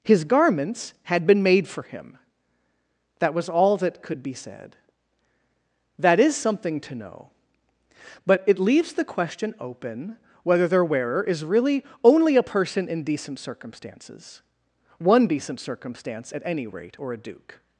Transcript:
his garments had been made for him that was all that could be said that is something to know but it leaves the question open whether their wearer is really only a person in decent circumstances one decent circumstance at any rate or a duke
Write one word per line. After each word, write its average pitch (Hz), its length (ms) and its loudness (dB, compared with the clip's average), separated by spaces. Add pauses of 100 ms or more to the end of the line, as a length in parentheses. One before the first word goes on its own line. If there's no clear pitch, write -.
his 196 200 4
garments 220 680 0 (100)
had 175 240 -2
been 202 160 6
made 185 240 4
for - 160 -12
him - 340 -16 (1000)
that 156 140 0
was 165 140 -2
all 190 300 4
that 180 240 -4
could 135 220 -8
be 135 100 -8
said - 420 -18 (1200)
that 175 200 4
is 285 160 4
something 180 460 -4
to - 140 -14
know 104 340 -16 (960)
but 190 220 4
it 190 120 4
leaves 262 340 2
the 320 120 -4
question 196 540 -6
open 127 580 -10 (260)
whether 175 240 4
their 180 180 2
wearer 139 380 -2
is 160 220 -4
really 240 380 0 (200)
only 311 320 6
a 247 80 4
person 190 460 -2
in 165 140 -4
decent 143 360 -6
circumstances - 1000 -16 (560)
one 226 280 4
decent 143 340 -4
circumstance 120 720 -12
at 147 120 -10
any 156 220 -6
rate 92 300 -14
or 135 160 -10
a 117 60 -8
duke - 420 -18 (200)